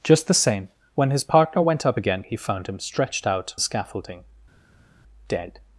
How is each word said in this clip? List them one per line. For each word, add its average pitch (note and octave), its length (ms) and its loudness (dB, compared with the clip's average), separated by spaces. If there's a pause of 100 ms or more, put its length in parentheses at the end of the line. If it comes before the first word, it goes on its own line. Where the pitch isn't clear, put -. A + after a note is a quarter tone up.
Just - 240 6
the F#3 60 2
same, G2+ 360 0 (260)
when C#3 160 2
his C#3 120 0
partner D#3+ 380 4
went D#3+ 240 2
up B2 140 2
again, F#2+ 260 -2
he - 120 -10
found F#2+ 320 -6
him F#2+ 120 -10
stretched - 480 -4
out F#2+ 280 -4
the - 60 -10
scaffolding, F#2+ 640 -6 (1040)
dead." F2 320 -6 (180)